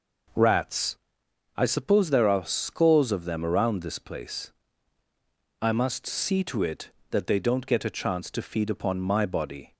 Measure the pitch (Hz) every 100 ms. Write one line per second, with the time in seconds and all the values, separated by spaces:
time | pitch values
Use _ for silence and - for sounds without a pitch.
0 | _ _ _ - 113 92 - - - -
1 | _ _ _ _ _ - 120 - - 208
2 | 170 135 107 98 92 - - - 165 156
3 | 127 98 85 82 82 90 117 101 80 -
4 | - 71 60 - - _ _ _ _ _
5 | _ _ _ _ _ _ 113 110 127 -
6 | - - - 190 180 117 85 78 - _
7 | _ 107 92 101 117 127 127 117 110 -
8 | 113 90 - - - 110 107 101 101 92
9 | 92 104 104 90 73 69 65